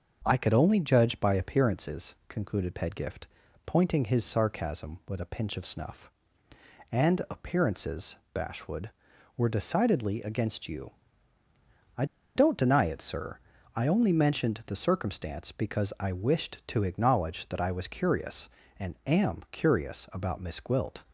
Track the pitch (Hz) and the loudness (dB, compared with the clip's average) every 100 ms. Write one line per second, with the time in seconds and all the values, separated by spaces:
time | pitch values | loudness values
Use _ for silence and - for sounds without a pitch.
0 | _ _ - 131 - 110 170 214 151 127 | _ _ 0 2 6 6 6 4 6 6
1 | 117 - 104 98 - 139 127 95 - 76 | 6 4 2 2 2 2 2 0 -6 -6
2 | - - _ - 98 101 90 - 85 - | -8 -10 _ -8 -2 -2 -2 -4 -6 -4
3 | 69 - - _ _ _ - 165 180 156 | -8 -8 -20 _ _ _ 0 2 4 2
4 | 107 127 - 113 110 - 80 78 78 82 | 2 2 2 2 0 0 -4 -4 -8 -12
5 | - 95 87 - 107 - - - 78 - | -8 -8 -6 -6 -4 -4 -4 -6 -8 -12
6 | - _ _ _ _ - - - - 117 | -20 _ _ _ _ -20 -20 -20 -4 2
7 | 156 180 - - - 180 143 90 - 78 | 4 2 -2 -10 -4 0 2 0 -4 -4
8 | - - _ 92 82 85 - 80 104 _ | -8 -10 _ -6 -6 -8 -8 -8 -8 _
9 | _ _ _ - 120 110 - 180 240 160 | _ _ _ -2 0 2 2 2 2 2
10 | 104 107 107 113 113 - - 76 - _ | 0 -4 -4 -2 -2 -4 -8 -8 -10 _
11 | _ _ _ _ _ _ _ _ _ - | _ _ _ _ _ _ _ _ _ -4
12 | 139 _ _ - 302 247 127 139 95 - | -4 _ _ 4 4 6 4 4 4 0
13 | - 73 - - _ _ _ 113 127 208 | -4 -4 -8 -12 _ _ _ -2 0 2
14 | 226 165 147 131 120 107 - 101 - 180 | 4 4 2 2 -2 -2 -6 -2 0 0
15 | 101 - 82 71 - - 110 - 101 - | 0 -4 -6 -8 -10 -6 -4 -2 -2 -2
16 | 98 92 110 160 - - - 123 98 95 | -4 -2 0 0 -2 -12 -4 -2 -2 2
17 | 120 120 80 - - 90 90 90 - - | 2 2 0 -6 -8 -4 -2 -2 -6 -2
18 | 185 107 - - - _ - - 95 - | 0 0 -2 -6 -8 _ -20 -8 -8 -6
19 | - 170 170 80 - - 160 107 67 - | 0 2 2 -4 -12 -2 2 2 0 -10
20 | - 90 95 76 90 - - 127 82 - | -10 -6 -4 -4 -6 -8 -2 -2 -2 -10
21 | - | -20